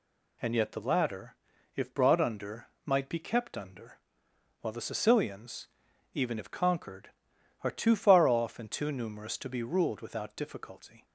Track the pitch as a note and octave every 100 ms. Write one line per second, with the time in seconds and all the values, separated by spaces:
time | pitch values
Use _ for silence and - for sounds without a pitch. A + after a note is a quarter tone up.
0 | _ _ _ _ A#2+ A#2 G#2+ A2+ A2 F3
1 | D3 F#2+ A#2+ _ _ _ _ - B2+ -
2 | C3 E3 C#3 G#2+ G2+ A2+ - _ - C#3
3 | C3+ E3 - A#3+ - A2 F#2+ F#2+ A#2 -
4 | _ _ _ _ _ _ A2+ A2 - B2+
5 | G#3+ A#3+ A#2 G2 A#2+ - - _ _ _
6 | _ - B2 A2 - - F3+ F3+ - F#2+
7 | - _ _ _ _ _ B2+ - A3+ A3
8 | - F#3 D3 A#2+ A#2 - A2 - D3 C3+
9 | A2+ G#2 G#2+ - B2+ B2 A#2 F3+ D#3 G#2
10 | A2 A2 G#2+ - D3 C3+ - F#2+ - A2+
11 | _